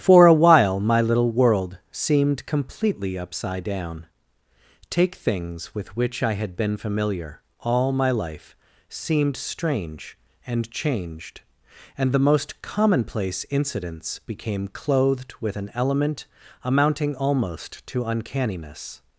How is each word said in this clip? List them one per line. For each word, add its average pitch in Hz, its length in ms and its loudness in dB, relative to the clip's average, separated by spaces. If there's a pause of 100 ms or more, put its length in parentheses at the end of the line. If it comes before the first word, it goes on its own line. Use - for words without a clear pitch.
For 180 240 10
a 170 80 10
while, 147 460 6
my 113 200 2
little 117 320 2
world 107 460 2 (140)
seemed 143 560 0
completely 131 720 -2
upside 92 440 -6
down; 85 440 -6 (800)
take 180 240 0
things 85 640 -6
with 101 200 -8
which 120 280 -2
I 113 100 0
had 98 220 -6
been 104 220 -2
familiar 101 680 -4 (180)
all 127 320 0
my 131 180 0
life 85 460 -6 (320)
seemed 147 480 -2
strange 90 800 -6 (300)
and 120 260 -2
changed, 87 680 -6 (560)
and 131 160 0
the 139 40 2
most 143 440 2
commonplace 123 880 0
incidents 87 720 -4
became 101 500 -6
clothed 135 720 0
with 107 160 -2
an 101 160 -6
element 139 520 -2 (380)
amounting 147 500 0
almost 127 720 -4
to 123 180 -4
uncanniness. 110 960 -6 (160)